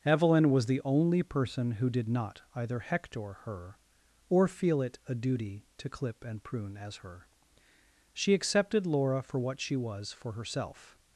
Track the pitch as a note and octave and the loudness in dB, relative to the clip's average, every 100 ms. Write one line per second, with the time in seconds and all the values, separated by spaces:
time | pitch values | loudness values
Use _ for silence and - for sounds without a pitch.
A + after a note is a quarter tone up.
0 | C#3+ D3+ E3+ D#3+ D#3 C3+ A2+ C3 E3+ C#3+ | 4 6 6 6 6 4 2 0 2 2
1 | E3+ F3+ E3+ C#3 B2+ - A#2+ G#2+ B2+ B2 | 4 2 0 -2 -2 -2 -2 0 0 0
2 | A2+ A#2+ G#2 - _ - A#2 B2 - F3 | 0 -2 -4 -10 _ -8 -6 -6 -4 -4
3 | - A#2+ G2+ G2 - F#2+ F2+ - _ _ | -4 -10 -10 -12 -10 -10 -12 -18 _ _
4 | _ _ _ F3+ F#3+ - F3+ D3 B2+ - | _ _ _ 4 4 2 0 2 -2 -6
5 | - B2 B2+ B2+ G#2 G2+ _ - C3 - | -8 -4 0 -2 -4 -10 _ -12 -12 -6
6 | B2+ - A#2+ G#2+ - A#2 G2+ G2+ G#2 - | -6 -6 -10 -10 -8 -6 -6 -10 -12 -12
7 | F#2+ F2 - _ _ _ _ _ _ _ | -14 -16 -20 _ _ _ _ _ _ _
8 | _ - - G3 - G3+ G3 A3 F3+ D3 | _ -4 2 2 4 0 2 0 2 2
9 | C3+ C3 B2+ C3+ B2 C3+ - C3+ A#2 G2+ | 2 0 -2 -4 -2 -4 -4 -2 -4 -8
10 | G#2 - B2 A2 A2+ C#3+ G2+ - - _ | -10 -10 -10 -8 -6 -6 -6 -10 -20 _
11 | _ | _